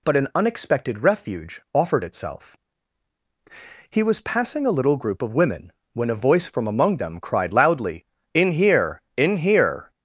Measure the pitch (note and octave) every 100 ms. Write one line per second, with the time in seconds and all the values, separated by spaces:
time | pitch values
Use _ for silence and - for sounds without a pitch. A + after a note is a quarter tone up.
0 | - C#3+ C#3 E3+ A3 - - C3+ - G#2
1 | D3+ G#3 - F2+ D#2+ - _ C#3 E3+ C#3
2 | F2 - E2+ - - _ _ _ _ _
3 | _ _ _ _ _ - - - _ A3
4 | G#3+ G#3+ - A#3 A#3+ D4+ C4+ D3 C3 C#3+
5 | A2+ F#2+ A2+ B2 E3+ E2 - _ _ A#2
6 | A#2+ A2 B2 F3 F3 - G#2+ A2 F3 E3
7 | E2+ E2+ - G#2 F2+ G#2+ D3+ D#3 G2 D#2+
8 | _ _ _ D#3 F#3 D#3+ G3+ D3+ E2 -
9 | _ - D#3 G3+ F3 G#3 F#2+ C#2 - _